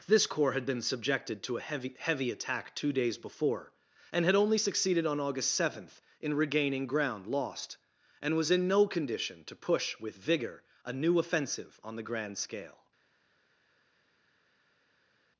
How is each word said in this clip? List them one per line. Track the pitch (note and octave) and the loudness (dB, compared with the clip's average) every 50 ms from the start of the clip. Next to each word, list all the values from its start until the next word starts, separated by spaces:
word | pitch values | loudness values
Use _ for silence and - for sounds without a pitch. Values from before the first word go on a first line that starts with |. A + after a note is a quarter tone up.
| - | 6
This | - G#3 G#3 - | 6 6 6 6
Corps | - - D3+ C#3+ C3+ A#2 | 2 2 2 2 2 2
had | C3+ B2+ | 0 -2
been | C3+ C3 A#2+ | -2 -2 -2
subjected | A2 - C3 A#2+ A2 C3+ C#3 B2+ - - A2 G2+ - | -2 -2 -4 -2 0 0 0 0 -2 -6 -6 -6 -4
to | - B2 | -4 -4
a | G#2+ | -4
heavy | - - D3+ C#3 B2 C3 C3 - | -4 -6 -6 -6 -6 -8 -10 -4
heavy | - E3 D#3+ C3+ C3+ A#2+ | -2 -2 0 0 0 -2
attack | G#2+ - - - C3 A#2 - - _ | -2 -4 -4 -4 -4 -6 -6 -8 _
two | - - D3 | -4 -2 0
days | C3+ C3 B2 A#2+ G#2+ | 0 2 0 0 -2
before | - - - - - D#3 C#3+ A#2+ F#2 D#2 - _ _ _ _ _ _ - - | -4 -10 -14 -4 0 0 0 0 0 -6 -14 _ _ _ _ _ _ -16 -4
and | - F3 E3+ | -2 2 2
had | F3 F#3+ | 4 4
only | G3+ G#3 G#3+ A3 | 4 4 4 2
succeeded | G#3 - G#3 F3 - - F#3+ F3+ E3+ D#3+ | 2 2 0 -2 0 0 2 2 2 2
on | D#3 D3 D3 | 0 0 0
August | C#3+ C#3+ C3+ C3+ B2 - - | -2 -2 -2 -2 -2 -2 0
seventh | - F3 D3+ - A2+ F#2 E2+ - - _ _ _ _ | 0 0 0 -2 -6 -14 -16 -20 -20 _ _ _ _
in | - D3 D3 | -4 -2 0
regaining | C#3+ D#3 D3 C3+ D3+ C#3+ C#3 C3+ C3+ C3+ | 0 0 2 2 2 2 2 0 -2 -2
ground | B2+ C3 D3+ D3 C3 A2+ G2+ F#2 | -2 0 0 0 0 -2 -4 -4
lost | G#2 C3 C#3+ C3 G#2 F2+ - - - - _ _ _ _ _ _ _ _ _ | -2 -2 -2 -2 -2 -6 -10 -12 -12 -14 _ _ _ _ _ _ _ _ _
and | - D3+ D#3+ | -2 0 0
was | D#3+ D#3 C#3 | 0 4 4
in | F3+ F3+ F3+ | 2 2 4
no | F3+ G3 G#3 G#3 | 4 6 6 6
condition | G3+ - E3+ D3+ B2 A2+ G2 - - F2+ E2+ D#2+ | 6 4 -2 0 0 -2 -2 -4 -6 -8 -12 -14
to | - - | -16 -16
push | - - - E3+ D3+ - - - - | -8 0 2 2 2 2 -4 -6 -6
with | A2 A2 G2+ | -8 -10 -10
vigor | F#2+ F#2+ C#3 E3+ D3+ A#2 G2 E2 - _ _ _ _ _ | -6 0 0 2 2 0 -6 -8 -12 _ _ _ _ _
a | B2+ | -6
new | B2+ C3 D3 E3+ F3+ | -4 0 2 4 4
offensive | E3+ E3 - F3+ D#3 D3 - - - F#2 - - - | 4 2 2 0 -2 0 -2 -4 -8 -8 -12 -16 -14
on | - A2 A2 | -12 -10 -8
the | A2+ A2 | -8 -6
grand | A2 A#2+ A2+ G#2+ G2+ G2+ | -4 -4 -4 -4 -4 -6
scale. | - - - A#2 G#2 F2 D#2 - - _ _ _ _ _ _ _ _ _ _ _ _ _ _ _ _ _ _ _ _ _ _ _ _ _ _ _ _ _ _ _ _ _ _ _ _ _ _ _ _ _ _ _ _ _ _ _ _ _ _ _ | -8 -8 -6 -6 -10 -10 -12 -16 -20 _ _ _ _ _ _ _ _ _ _ _ _ _ _ _ _ _ _ _ _ _ _ _ _ _ _ _ _ _ _ _ _ _ _ _ _ _ _ _ _ _ _ _ _ _ _ _ _ _ _ _